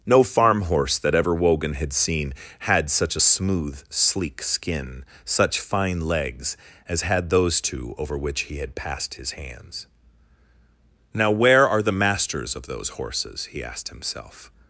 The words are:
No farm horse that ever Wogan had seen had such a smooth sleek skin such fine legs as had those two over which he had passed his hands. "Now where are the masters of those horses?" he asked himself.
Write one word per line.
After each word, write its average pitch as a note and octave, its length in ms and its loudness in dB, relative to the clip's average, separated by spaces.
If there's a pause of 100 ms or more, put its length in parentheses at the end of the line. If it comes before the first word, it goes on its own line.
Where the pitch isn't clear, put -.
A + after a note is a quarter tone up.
No B2+ 180 8
farm A2 400 4
horse D#2+ 340 0
that D2 160 0
ever E2 220 2
Wogan E2 380 2
had C#2+ 200 -4
seen D2+ 400 -2 (260)
had E2 300 0
such - 260 -2
a D2+ 60 -2
smooth E2+ 680 0
sleek - 520 -2
skin C2 640 -6 (200)
such - 340 2
fine F#2+ 420 -2
legs D2 560 -4 (300)
as E2+ 160 -4
had F2+ 260 0
those F2+ 320 4
two B1 380 -6
over C#2+ 180 -4
which C#2+ 260 -4
he C#2+ 160 -8
had C2 160 -8
passed - 400 -8
his - 200 -10
hands. - 560 -14 (1300)
"Now G#2+ 180 2
where B2+ 360 8
are G#2+ 140 2
the G#2 120 2
masters F#2+ 640 0
of B1+ 100 -10
those A#1+ 240 -8
horses?" - 560 -8
he C#2 180 -10
asked - 260 -12
himself. - 600 -12 (180)